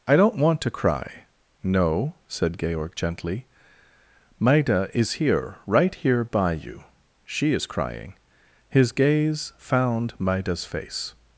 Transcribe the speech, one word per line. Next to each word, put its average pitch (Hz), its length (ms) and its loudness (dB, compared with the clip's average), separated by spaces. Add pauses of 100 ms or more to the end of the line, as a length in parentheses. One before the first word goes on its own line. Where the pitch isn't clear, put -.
I 135 80 6
don't 190 220 4
want 156 240 2
to 120 100 -2
cry" - 540 -2 (380)
"No," 95 520 2 (120)
said 85 300 -2
Georg 82 380 -4
gently. 85 520 -4 (920)
"Maida 120 540 2
is 113 200 0
here 98 440 -2 (100)
right 135 260 2
here 123 300 0
by 95 300 0
you. 58 320 -10 (380)
She - 300 -2
is - 140 -2
crying." 62 480 -6 (520)
His 131 240 4
gaze 151 680 0
found 117 600 -2
Maida's 92 460 -2
face. - 520 -10 (220)